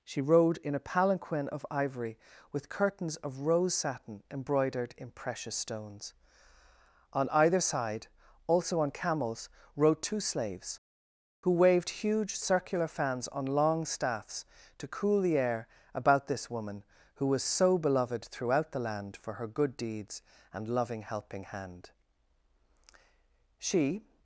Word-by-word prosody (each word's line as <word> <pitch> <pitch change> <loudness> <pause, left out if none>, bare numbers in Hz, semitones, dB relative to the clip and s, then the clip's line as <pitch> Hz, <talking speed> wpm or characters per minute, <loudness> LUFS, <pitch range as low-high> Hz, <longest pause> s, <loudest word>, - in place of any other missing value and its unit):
She 145 - -4
rode 165 +3 +6
in 145 -3 -4
a - - -1
palanquin 180 -6 +1
of 150 - -8
ivory 130 -6 -3 0.3
with 145 0 -6
curtains 195 -5 -1
of 140 -3 -9
rose 170 +4 +3
satin 125 -8 -4
embroidered 135 -3 -1
in 125 -2 -13
precious 120 -3 -7
stones; 105 - -6 1.0
on 135 -1 +1
either 165 +4 +6
side, 110 -8 -1 0.4
also 170 +1 +3
on 150 -2 +1
camels, 150 -11 -3 0.3
rode 155 +1 +5
two 215 - -2
slaves 100 - -3 0.6
who 180 - +4
waved 180 0 +5
huge 215 -2 0
circular 185 -2 +1
fans 135 -6 -2
on 140 - -5
long 155 +4 +3
staffs - - -3 0.3
to - - -9
cool 205 0 +1
the 175 -5 +3
air 120 -3 0 0.3
about 140 +1 +4
this 140 -4 -3
woman 105 -4 -7 0.3
who 140 - -2
was 135 -2 +2
so 185 0 +5
beloved 125 - +1
throughout 130 +6 0
the 135 - -4
land 105 -4 -5
for 110 - -9
her 115 +3 -7
good 130 +3 -1
deeds 110 -4 -7 0.3
and 110 - -7
loving, 120 -2 -1
helping 105 -2 -8
hand. 95 -2 -12 1.7
She 170 +11 +1
140 Hz, 140 wpm, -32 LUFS, 115-165 Hz, 1.7 s, rode